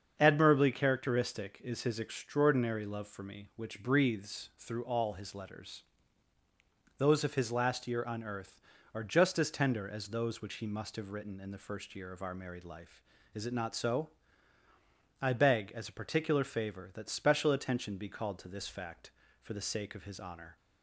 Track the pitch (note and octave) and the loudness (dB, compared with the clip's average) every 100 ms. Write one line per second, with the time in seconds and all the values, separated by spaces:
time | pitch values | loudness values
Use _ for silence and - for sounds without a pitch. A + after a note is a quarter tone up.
0 | _ _ D3+ D3+ D#3 C#3 C#3 - C#3 C3 | _ _ 6 8 8 8 6 4 2 2
1 | - A#2+ A#2+ - G2+ - B2 A#2 B2 A2 | 2 0 0 -6 -10 -10 -8 -4 -2 -4
2 | A2 - - C#3+ D3 C3+ A#2 A2 G#2 G#2 | -8 -10 -4 4 6 6 2 -2 -4 -6
3 | G#2 - G2 G2+ G2+ - A2 G#2+ G2 C#3 | -8 -10 -12 -12 -14 -10 -10 -6 2 4
4 | C3+ G#2+ G#2 - - _ - A#2+ A#2+ A#2+ | 4 0 -6 -12 -14 _ -6 -6 -2 0
5 | A2 F#2 G2 G2 F#2 F2 - - _ _ | 0 -4 -10 -10 -12 -14 -16 -18 _ _
6 | _ _ _ _ _ _ _ _ _ _ | _ _ _ _ _ _ _ _ _ _
7 | C#3 D3+ C#3+ - A2+ A#2+ B2 B2+ - A#2+ | 4 4 2 0 0 2 0 0 -4 -4
8 | A#2+ A#2 A2 G2 F#2 _ _ - _ A2 | -2 -6 -6 -8 -10 _ _ -20 _ -8
9 | G#2+ D#3+ F3 - D3+ - C3+ A2+ G2 G#2+ | 2 4 4 4 0 2 2 2 -4 -8
10 | G2 A#2 A#2 A2+ G#2 - A2 G#2+ G#2 - | -4 -2 -2 -4 -8 -6 -4 -4 -6 -8
11 | G2 G#2 G#2 F#2+ G2 G2 - G2+ - G2 | -8 -8 -8 -10 -8 -10 -8 -8 -8 -10
12 | F#2 F#2 F#2+ F#2 F#2 F2 E2+ E2 E2+ - | -10 -8 -6 -6 -10 -10 -12 -14 -16 -20
13 | _ _ _ A2 A2+ A#2+ A2+ - A#2+ B2+ | _ _ _ -8 -4 -2 -2 -2 0 0
14 | D#3 _ _ _ _ _ _ _ _ _ | -2 _ _ _ _ _ _ _ _ _
15 | _ _ C3 A#2 C#3+ A#2 G2 A2+ G#2 - | _ _ 0 6 6 6 0 -10 -10 -12
16 | G#2+ D#3+ D#3+ D3 C3+ A#2 G#2+ G2 F#2+ A2 | 0 0 4 2 2 -2 -4 -6 -14 -12
17 | G#2+ - C#3+ D3 D3+ C#3 - B2 - F#2+ | -8 2 4 4 4 2 0 -2 -2 -6
18 | G#2 - G#2+ F#2 F#2 F#2+ - - F2 E2 | -6 -4 -6 -6 -10 -8 -8 -8 -10 -12
19 | - _ _ _ - G#2 - G#2+ G2+ G2+ | -20 _ _ _ -8 -6 -4 -4 -4 -10
20 | G#2 F#2+ F#2 E2+ E2+ - _ _ | -12 -12 -10 -12 -14 -18 _ _